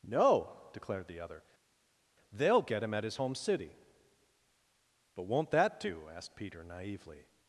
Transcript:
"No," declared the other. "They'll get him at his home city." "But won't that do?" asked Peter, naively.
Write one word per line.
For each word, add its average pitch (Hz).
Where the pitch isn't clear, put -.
"No," 139
declared 95
the 87
other. 80
"They'll 165
get 110
him 107
at 107
his 110
home 131
city." 131
"But 92
won't 131
that 175
do?" 80
asked -
Peter, 85
naively. 87